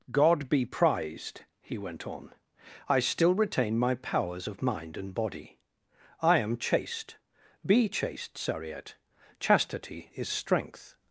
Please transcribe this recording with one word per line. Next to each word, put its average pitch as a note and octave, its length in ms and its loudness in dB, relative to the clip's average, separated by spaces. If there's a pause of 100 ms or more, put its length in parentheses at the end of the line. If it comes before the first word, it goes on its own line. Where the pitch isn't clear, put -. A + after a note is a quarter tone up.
"God C#3+ 380 4
be C3+ 180 4
prized," F#2 800 0 (160)
he A2+ 180 -6
went F2 280 -8
on, D2+ 260 -10 (540)
"I C3+ 120 4
still E3 340 2
retain B2 460 0
my B2 160 2
powers F#2 520 -4
of G#2 160 -6
mind E2+ 360 -4
and F#2+ 180 -8
body. A2 420 -4 (640)
I E3 180 4
am A2+ 180 0
chaste. - 580 -2 (500)
Be A3 240 4
chaste, - 480 -6
Sariette. D#2 580 -6 (440)
Chastity - 760 0
is B2+ 140 -6
strength." - 680 -4 (140)